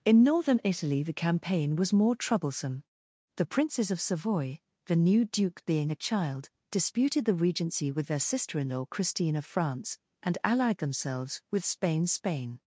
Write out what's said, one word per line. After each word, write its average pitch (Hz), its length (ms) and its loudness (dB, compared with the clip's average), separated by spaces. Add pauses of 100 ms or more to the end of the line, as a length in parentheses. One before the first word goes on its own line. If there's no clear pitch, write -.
In 226 200 8
northern 285 400 4
Italy 147 400 0
the 156 180 -6
campaign 165 540 0
was 185 180 0
more 214 220 4
troublesome. 143 680 -4 (540)
The 170 100 0
princes 254 460 -2
of 175 100 -2
Savoy, 156 580 -2 (260)
the 175 100 0
new 190 300 4
Duke 202 420 -2
being 151 240 0
a 151 100 -6
child, 147 480 -4 (220)
disputed 247 540 0
the 208 100 4
regency 165 560 0
with 147 160 -4
their 139 120 -2
sister - 380 -4
in 139 120 -2
law 131 160 -4
Christine 170 500 -2
of 151 100 -4
France, 139 540 -4 (240)
and 175 200 -2
allied 240 360 0
themselves 135 720 -4
with 202 120 -2
Spain 165 440 0
Spain. 131 540 -4 (140)